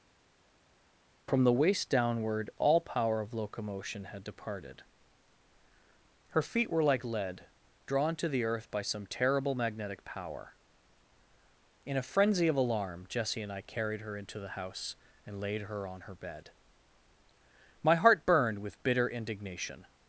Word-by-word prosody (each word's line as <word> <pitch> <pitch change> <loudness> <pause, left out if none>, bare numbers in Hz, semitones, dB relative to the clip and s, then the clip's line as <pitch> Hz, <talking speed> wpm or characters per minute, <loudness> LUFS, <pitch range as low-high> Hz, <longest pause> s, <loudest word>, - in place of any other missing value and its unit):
From 130 -1 +5
the 125 -1 +7
waist 165 +10 +3
downward 115 -4 +1
all 160 +3 +6
power 110 -1 0
of 110 +3 -8
locomotion 105 -2 -6
had 100 -2 -12
departed. - - -10 1.5
Her 160 - +3
feet 235 +6 0
were 165 -1 +3
like 135 -5 +4
lead, 100 -6 -4 0.4
drawn 145 +4 +1
to 165 +1 -1
the 130 -4 0
earth 115 0 -2
by 105 - -1
some 100 0 -3
terrible 135 +5 +1
magnetic 110 -5 -4
power. - - -9 1.3
In 140 -1 -4
a 135 - +2
frenzy 195 +5 +4
of 155 - +3
alarm, 100 -9 -1
Jessie 115 0 -2
and 100 - -8
I 100 0 -7
carried 110 0 -4
her 105 -1 -7
into 100 +1 -9
the 100 -1 -9
house 95 0 -6 0.3
and 100 -1 -10
laid 105 +1 -3
her 100 -1 -6
on 95 0 -10
her 95 - -12
bed. - - -12 1.3
My 160 +1 +8
heart 220 +6 +7
burned 125 - +5
with 100 0 -9
bitter 125 -2 +3
indignation. 105 -6 -6
115 Hz, 145 wpm, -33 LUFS, 105-135 Hz, 1.5 s, My